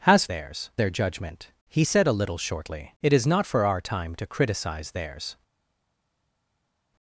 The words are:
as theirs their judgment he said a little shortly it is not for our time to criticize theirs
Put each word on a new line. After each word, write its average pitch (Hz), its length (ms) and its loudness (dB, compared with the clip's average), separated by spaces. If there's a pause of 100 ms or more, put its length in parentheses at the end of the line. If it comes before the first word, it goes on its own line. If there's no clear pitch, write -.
as 190 220 6
theirs 76 500 -10
their 101 160 2
judgment 90 600 -4 (160)
he 156 160 0
said 170 280 4
a 107 100 2
little 92 180 -2
shortly 78 640 -8
it 143 120 4
is 123 120 4
not 180 220 2
for 110 180 2
our 98 160 2
time 85 360 -6
to 101 100 -8
criticize 85 640 -4
theirs 73 460 -10 (1700)